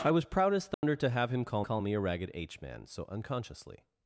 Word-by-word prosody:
I 150 - +6
was 165 +1 +5
proud 190 +1 +4
as 190 -1 0
thunder 150 -7 +1
to 140 -2 +2
have 120 0 +2
him 125 -1 0
call 105 -3 -1
call 110 +1 -1
me 100 0 -1
a 105 - +2
"Ragged 95 -2 -1
H 85 -2 -8
man" - - -13
so - - -9
unconsciously. 110 +2 -8
120 Hz, 250 wpm, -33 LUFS, 100-150 Hz, -, I